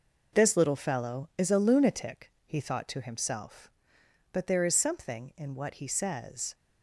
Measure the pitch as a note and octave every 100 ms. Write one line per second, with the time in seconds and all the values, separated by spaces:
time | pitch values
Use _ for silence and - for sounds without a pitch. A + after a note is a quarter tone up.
0 | _ _ _ G3+ G#3+ F3 D3+ C#3 - C3
1 | A#2+ B2+ D3 - F3+ G3+ G#3 C4 C4 -
2 | D3 - - _ _ D3+ - B2 - C#3+
3 | B2 A#2 - A2+ G2+ - - _ _ _
4 | _ _ _ F#3+ F3+ F#3 F3 - D4 E4+
5 | - A2+ B2+ - C#3+ C3 C#3+ - C3+ -
6 | G3 C#3 - - - - _ _